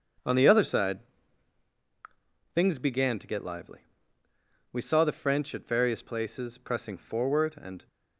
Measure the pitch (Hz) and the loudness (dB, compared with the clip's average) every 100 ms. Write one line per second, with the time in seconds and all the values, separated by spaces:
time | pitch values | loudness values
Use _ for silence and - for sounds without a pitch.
0 | _ _ - 127 135 214 175 117 98 95 | _ _ -2 4 6 6 4 0 0 -4
1 | - _ _ _ _ _ _ _ _ _ | -10 _ _ _ _ _ _ _ _ _
2 | - _ _ _ _ - 190 135 139 123 | -20 _ _ _ _ 0 2 0 -2 0
3 | 131 110 - 104 90 87 - - _ _ | 0 -2 -4 -6 -6 -10 -12 -20 _ _
4 | _ _ _ _ _ _ _ 123 - 156 | _ _ _ _ _ _ _ -8 2 2
5 | 160 - 139 143 143 110 - 117 123 113 | 2 0 0 0 -2 -8 -2 0 0 -2
6 | - 113 110 - 120 - - 120 - 90 | -6 -6 -4 -6 -8 -10 -6 -6 -4 -10
7 | - 113 131 147 156 - 95 95 - _ | -6 -2 0 0 -2 -4 -12 -12 -14 _
8 | _ | _